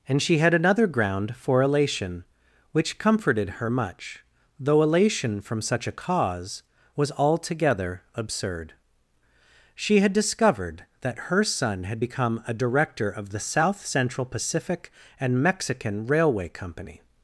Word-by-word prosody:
And 140 +2 +2
she 170 0 +3
had 170 +2 +5
another 195 +7 +5
ground 110 - -2
for 130 0 +2
elation, 140 -11 0 0.5
which 160 +1 0
comforted 210 - +2
her 115 -3 -5
much, 115 -6 -4 0.4
though 150 +3 +4
elation 155 - +2
from 110 +1 -6
such 120 +2 -2
a - - -3
cause 100 - -3 0.3
was 145 0 0
altogether 145 - 0
absurd. 100 -8 -6 1.0
She 210 -1 +4
had 200 0 +4
discovered 205 - +1 0.2
that 125 -2 -5
her 190 +4 +2
son 160 - -1
had 110 +4 -7
become 120 -1 -2
a 120 - -4
Director 130 -1 0
of 100 0 -10
the 105 -1 -7
South 190 - +1
Central 130 -2 -1
Pacific 165 +8 -4 0.3
and 130 0 0
Mexican 120 - -1
Railway 145 - +2
Company. 85 +1 -14
130 Hz, 135 wpm, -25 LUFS, 110-165 Hz, 1.0 s, had